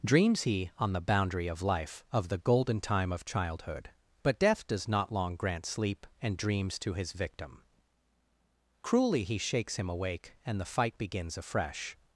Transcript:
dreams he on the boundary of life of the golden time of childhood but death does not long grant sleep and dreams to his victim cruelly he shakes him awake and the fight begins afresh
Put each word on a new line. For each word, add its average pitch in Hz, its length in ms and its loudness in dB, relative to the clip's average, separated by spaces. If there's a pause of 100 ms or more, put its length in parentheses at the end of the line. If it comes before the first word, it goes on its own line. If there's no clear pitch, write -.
dreams 180 400 6
he 95 360 0
on 101 140 2
the 90 80 0
boundary 92 440 2
of 85 160 -4
life 90 500 -2
of 98 180 0
the 92 100 -2
golden 120 420 2
time 92 300 0
of 87 120 -4
childhood 82 680 -6 (320)
but - 160 2
death 214 260 4
does 101 220 -4
not 104 260 0
long 90 220 0
grant 87 320 -2
sleep 104 400 -2 (120)
and 101 200 -2
dreams 101 400 0
to 101 140 -4
his 90 180 -4
victim 82 520 -8 (1200)
cruelly 233 420 4
he 104 140 -2
shakes - 380 -2
him 95 140 -2
awake 87 540 -4
and 107 160 -2
the 92 60 -4
fight 117 320 0
begins 90 400 -6
afresh - 640 -6 (160)